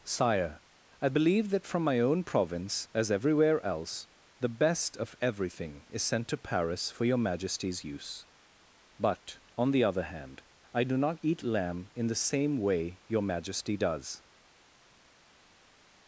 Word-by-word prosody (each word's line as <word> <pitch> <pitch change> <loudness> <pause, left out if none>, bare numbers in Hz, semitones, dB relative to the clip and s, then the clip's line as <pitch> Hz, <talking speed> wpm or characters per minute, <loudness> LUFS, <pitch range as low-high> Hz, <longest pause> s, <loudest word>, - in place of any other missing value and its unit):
"Sire, - - +1 0.4
I 140 - +2
believe 175 +9 +4
that 195 -2 0
from 175 -2 0
my 140 -6 +3
own 150 +10 +3
province, 90 - -1
as 110 -1 +1
everywhere 155 +7 +4
else, 80 +1 -4 0.3
the 125 - 0
best 155 +8 +2
of 115 +1 -6
everything 90 - -3
is - - -2
sent 115 +1 +2
to - - -1
Paris 85 0 -1
for 120 - -3
your 125 +1 +4
majesty's 95 -2 -2
use; 70 -2 -9 0.7
but, - - -1 0.2
on 120 +3 +3
the 135 -3 +5
other 95 -3 +2
hand, 70 -5 -12 0.3
I 120 - +3
do 130 +1 0
not 150 +4 +1
eat 160 +2 0
lamb 90 -7 -2
in 120 -1 -1
the 115 - -1
same 145 +3 +3
way 90 -3 -1
your 110 -1 +1
majesty 95 +2 -2
does." 75 -8 -2
115 Hz, 150 wpm, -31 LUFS, 90-140 Hz, 0.7 s, the